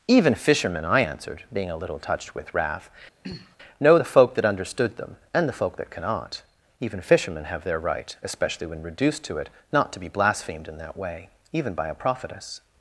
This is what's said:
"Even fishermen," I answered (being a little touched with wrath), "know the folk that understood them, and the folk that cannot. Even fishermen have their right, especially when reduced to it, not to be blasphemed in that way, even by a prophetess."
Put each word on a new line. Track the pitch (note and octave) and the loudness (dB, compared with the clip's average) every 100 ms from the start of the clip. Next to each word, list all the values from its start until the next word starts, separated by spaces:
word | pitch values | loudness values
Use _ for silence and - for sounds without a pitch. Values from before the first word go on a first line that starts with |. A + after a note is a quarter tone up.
| - | 6
"Even | B3+ D#3+ | 6 8
fishermen," | G#2+ - D3 G#2 E2+ | 4 4 4 2 -2
I | D#2+ B2 | 2 4
answered | F2+ C#2+ - D#2+ - | 2 -4 -10 -12 -8
(being | G#2 F#2 | -6 -4
a | D#2+ | -6
little | E2+ D2+ | -6 -8
touched | - E2 - | -4 -4 -4
with | - C2+ | -12 -6
wrath), | F2 D#2 D#2+ - - - _ - D#3 - _ - _ | -4 -4 -6 -12 -20 -20 _ -14 -14 -16 _ -20 _
"know | D3 E3+ | 6 6
the | |
folk | B2+ C#3+ B2 | 8 6 6
that | - | 4
understood | G#2 F#2+ F#2 - A#2+ - | 0 0 -4 -2 -2 -2
them, | - - _ | -14 -14 _
and | E3 D3+ | -2 -2
the | - | -2
folk | F#2 | -4
that | - - | -4 -10
cannot. | - F2 G#2 - - _ _ _ _ | -6 -4 -4 -6 -16 _ _ _ _
Even | A#2 G2 | -8 -8
fishermen | - E3 - D#2 | 4 4 4 -8
have | D2+ E2+ | -8 -6
their | F2+ E2 | -4 -2
right, | E2 C#2+ - - | -2 -4 -6 -12
especially | G2+ - D#2+ - E2+ | -12 -4 -4 -2 -8
when | D#2+ | -8
reduced | E2 D#2+ C#3+ - | -10 -2 -2 -2
to | - D#2 | -8 -8
it, | C#2+ - _ | -8 -14 _
not | D3 - | 0 0
to | - | -6
be | F2 | -8
blasphemed | G2+ G2+ G#2 - D#2+ E2 | 2 2 2 -6 -10 -12
in | D#2 | -12
that | D#2+ - | -12 -8
way, | F#2 E2+ F#2 _ _ | -8 -10 -16 _ _
even | D#3+ C3 | -4 -4
by | E2 D#2 | -4 -6
a | |
prophetess." | D2+ C3 B2+ - G2 - - _ _ | -2 -4 -4 -8 -12 -14 -18 _ _